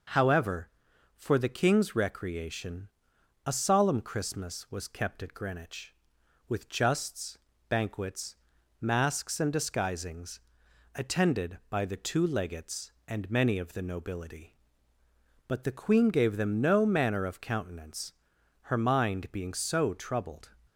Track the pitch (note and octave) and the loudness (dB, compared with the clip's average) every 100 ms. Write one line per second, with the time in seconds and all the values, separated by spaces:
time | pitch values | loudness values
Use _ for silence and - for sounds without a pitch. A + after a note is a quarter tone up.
0 | - C#3+ C3 D#3 G#2+ F2 - _ _ _ | 2 4 6 6 2 -4 -8 _ _ _
1 | _ _ - C#3 B2+ - F3+ G#3 G3+ A#2 | _ _ 2 2 2 2 6 6 4 0
2 | F#2+ - F#2+ E2+ D#2+ - F2+ F2 G2+ _ | 0 -2 -6 -6 -6 -8 -8 -10 -12 _
3 | _ _ _ _ - C3 - G3 G3+ B2+ | _ _ _ _ -6 -2 2 4 4 2
4 | - A2 - G2+ F2+ - - G#2 - - | -2 -6 -6 -6 -8 -10 -10 -10 -10 -4
5 | G2+ - F#2 - G2+ F2+ E2+ - - _ | -6 -4 -14 -8 -8 -8 -12 -16 -16 _
6 | _ _ _ _ _ A2+ - - B2 D3 | _ _ _ _ _ -6 -6 2 2 2
7 | - - - - _ _ _ A2+ G#2 - | -4 -10 -14 -14 _ _ _ 0 0 -4
8 | F#2+ - - - _ _ _ _ A2+ A#2 | -6 -6 -14 -16 _ _ _ _ 0 2
9 | C#3 - - - D3+ D3 - A#2+ F#2+ F2 | 2 -2 -6 -2 0 0 -2 -2 -2 -2
10 | F2 E2 F2 - _ _ _ _ _ - | -8 -10 -14 -16 _ _ _ _ _ -10
11 | B2+ E3 F3+ A2+ E2+ F2+ _ G#2 G2 F#2+ | -4 2 2 2 -2 -8 _ -4 -2 -6
12 | - D#3+ E3+ B2 F2+ E2 - - - _ | -2 0 2 0 -2 -6 -10 -12 -12 _
13 | - A2+ F#2+ A#2+ B2+ F#2+ F2 G2+ F2+ F2 | -8 -8 -2 2 2 2 -4 -6 -6 -6
14 | E2 F2 E2 E2 E2 _ _ _ _ _ | -6 -8 -10 -16 -18 _ _ _ _ _
15 | _ _ _ _ - B2+ C#3 C3 - A3 | _ _ _ _ -6 -4 -4 -6 4 6
16 | A#3 D#3 A#2 G#2 G#2 G#2+ C#3+ G3+ G#3+ F3 | 6 6 4 4 0 2 4 4 4 4
17 | B2 G2+ F#2+ - - A2+ F2+ E2+ D#2 - | 2 0 -2 -6 -4 -4 -4 -12 -12 -12
18 | - _ _ _ _ _ - A#2+ A#2 C3+ | -12 _ _ _ _ _ -4 0 2 2
19 | A2+ F#2+ F2+ G2+ F2+ - - E3 C3+ F2 | 2 0 -4 -6 -6 -6 -2 0 0 -2
20 | - B2 F2+ D2 - _ _ | -4 -4 -4 -14 -20 _ _